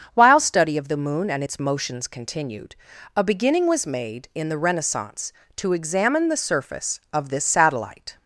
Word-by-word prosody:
While 250 +5 +9
study 165 - +2
of 145 -2 -5
the 150 - -3
Moon 145 +7 -3
and 140 0 -3
its 140 +1 -6
motions 135 -3 -3
continued, 120 -2 -10 0.4
a 205 - +4
beginning 260 - +2
was 330 - +1
made 125 -2 -8
in 160 -1 -5
the 155 - -3
Renaissance 165 -1 -2 0.2
to 190 -3 -1
examine 190 - +1
the 310 - -1
surface - - -3
of 150 -2 -3
this 135 +1 -2
satellite. 160 -2 +2
155 Hz, 165 wpm, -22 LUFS, 140-205 Hz, 0.4 s, While